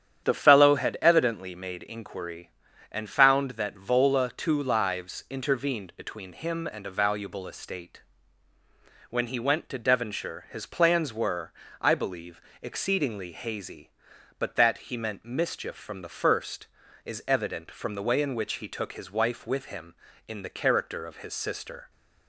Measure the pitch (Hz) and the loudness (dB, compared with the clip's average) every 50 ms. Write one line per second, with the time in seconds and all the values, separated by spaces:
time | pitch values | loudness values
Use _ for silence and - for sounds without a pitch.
0 | _ _ _ _ _ - 120 - - 151 143 143 147 143 147 131 131 120 - - | _ _ _ _ _ 0 0 6 8 10 10 12 10 8 8 4 0 -2 -2 4
1 | - 165 170 165 131 120 113 85 95 92 90 90 95 92 90 87 90 - 113 113 | 4 6 6 8 4 4 0 -2 -8 -10 -10 -8 -6 -6 -6 -8 -10 -10 -10 -12
2 | 107 - - 95 87 85 85 85 87 _ _ _ _ _ _ - - _ - 107 | -10 -8 -6 -6 -6 -6 -8 -10 -14 _ _ _ _ _ _ -20 -20 _ -8 -8
3 | 107 101 - - 135 135 135 139 139 131 113 107 104 104 - 98 98 98 123 127 | -8 -4 6 6 8 8 8 4 0 -2 -4 -4 -6 -6 -6 -10 -2 2 4 6
4 | 135 139 135 135 127 123 - - - 156 151 147 139 131 117 110 101 95 90 92 | 6 4 4 2 0 -2 -4 -4 0 0 0 2 2 0 2 2 2 0 -2 -4
5 | 90 90 - - - _ 135 135 123 147 135 120 123 143 127 107 98 90 _ - | -6 -10 -14 -16 -12 _ -8 -4 0 0 0 0 0 -4 -4 -4 -6 -12 _ -12
6 | - - - 107 95 92 - - - 165 170 165 165 - - 107 98 98 92 101 | -12 -10 -10 -10 -12 -14 -12 -8 -6 -4 -4 -4 -6 -6 -8 -8 -10 -6 0 0
7 | 104 104 104 104 101 92 101 98 92 90 - - - - 92 90 87 - - - | 2 2 2 -2 -4 -6 -8 -8 -8 -8 -12 -12 -10 -10 -10 -10 -10 -14 -20 -20
8 | - _ _ _ _ _ _ _ _ _ _ _ _ _ _ _ _ - _ - | -20 _ _ _ _ _ _ _ _ _ _ _ _ _ _ _ _ -20 _ -20
9 | - - - 120 120 113 127 120 113 135 147 165 - _ - 123 110 131 127 113 | -16 -4 -2 -2 -2 -2 -4 -2 0 0 0 0 -2 _ -10 -2 2 2 4 4
10 | 117 107 101 - - 87 82 87 - - - 110 - - - - 170 165 175 170 | 2 -6 -6 -8 -8 -8 -10 -10 -14 -10 -10 -10 -10 -10 2 4 4 4 4 2
11 | 160 127 110 110 117 101 90 87 82 - _ - - - - - - 139 160 139 | 0 -2 -2 0 0 0 0 -2 -6 -10 _ -20 -20 -20 -12 0 2 2 2 2
12 | 120 101 92 85 82 87 85 - _ - - - - 120 - - - - 196 185 | -2 -6 -6 -8 -10 -14 -16 -18 _ -20 -18 -12 -12 -10 -8 -6 -2 0 0 0
13 | 151 123 110 101 92 87 80 - - 117 110 104 90 - 85 76 76 _ _ _ | 0 -2 -2 -6 -8 -8 -10 -8 -8 -6 -6 -6 -8 -12 -14 -16 -16 _ _ _
14 | _ _ - - - _ _ _ 117 104 _ - 117 117 113 - - - 123 117 | _ _ -20 -20 -20 _ _ _ -4 -2 _ 6 6 6 6 0 -8 -8 -6 -4
15 | 113 110 104 - - 117 123 143 170 - - - - 95 - - - - 104 95 | -4 -4 -6 -6 -10 -6 -2 -2 -2 -2 -4 -8 -8 -10 -10 -10 -10 -10 -8 -8
16 | 90 85 - - - 160 123 90 - - - - - _ _ _ - - - - | -8 -12 -10 0 2 2 2 2 0 -8 -12 -12 -14 _ _ _ -20 -20 -20 -14
17 | _ - 113 104 - - 135 120 107 92 90 82 82 - - - - 110 104 101 | _ -10 -10 -8 0 0 0 0 0 -4 -6 -8 -10 -12 -14 -6 -6 -4 -4 -2
18 | 101 117 123 143 147 139 127 113 107 - - - 110 101 - - 113 - - 110 | 0 0 0 2 0 -2 -2 -4 -4 -4 -6 -8 -8 -10 -6 -6 -6 -6 -6 -12
19 | 95 87 92 107 110 120 120 - - 110 127 135 - - - 87 82 85 - _ | -12 -4 0 0 0 0 0 -6 -4 -4 -4 -4 -4 -8 -10 -10 -12 -14 -20 _
20 | - - - - _ - 110 104 92 92 _ - - 135 123 107 - _ - 85 | -20 -20 -20 -20 _ -10 -10 -8 -8 -10 _ 0 2 2 2 2 0 _ -8 -8
21 | 80 82 82 - - 90 - - - 110 95 - - - 82 69 - - _ _ | -8 -8 -12 -12 -12 -10 -8 -6 -6 -6 -6 -6 -10 -12 -14 -14 -16 -20 _ _
22 | _ _ _ _ _ | _ _ _ _ _